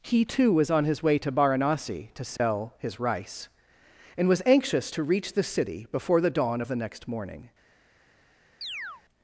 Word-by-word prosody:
He, 230 Hz, -1 st, +2 dB
too, 250 Hz, 0 st, +3 dB
was 160 Hz, -2 st, +3 dB
on 155 Hz, -2 st, +3 dB
his 155 Hz, 0 st, -1 dB
way 150 Hz, -2 st, +5 dB
to 140 Hz, -, -4 dB
Baranasi 135 Hz, -4 st, 0 dB
to 130 Hz, -, -9 dB
sell 110 Hz, -2 st, -2 dB
his -, -, -7 dB
rice, -, -, -4 dB, 0.7 s
and 175 Hz, +1 st, +2 dB
was 185 Hz, -1 st, +4 dB
anxious 270 Hz, +1 st, +4 dB
to 160 Hz, -, -3 dB
reach 180 Hz, +6 st, -1 dB
the 200 Hz, -, +1 dB
city 115 Hz, -, -4 dB
before 170 Hz, +5 st, +2 dB
the 175 Hz, -, +3 dB
dawn 120 Hz, -8 st, -1 dB
of 120 Hz, -, -4 dB
the 130 Hz, -, -4 dB
next 115 Hz, -2 st, -7 dB
morning. 110 Hz, -6 st, -9 dB
150 Hz, 170 wpm, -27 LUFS, 120-180 Hz, 0.7 s, way